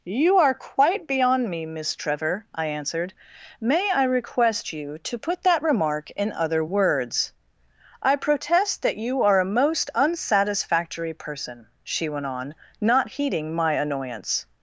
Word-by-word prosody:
"You 295 - +3
are 285 -7 +6
quite 330 +7 +1
beyond 255 -3 +2
me, 165 -4 -5
Miss 160 -1 -4
Trevor," 155 +8 -3
I 160 - -2
answered; 155 +4 -3 0.5
"may 325 - +2
I 270 -7 +3
request 235 -4 0
you 150 -1 -8
to 230 +9 -6
put 345 +8 -4
that 350 -4 +4
remark 155 - 0
in 205 +2 -1
other 160 -2 0
words?" 155 - +1 0.7
"I 270 +1 +4
protest 295 +7 +1
that - - +1
you 250 +4 -1
are 195 -2 +6
a - - 0
most 275 - +1
unsatisfactory 200 - +1
person," 125 -7 -9 0.2
she 165 - -2
went 145 -2 -4
on, 130 +3 -6 0.2
not 245 +5 +3
heeding 260 - -3
my 165 -1 +1
annoyance. 135 - -2
200 Hz, 150 wpm, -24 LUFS, -, 0.7 s, are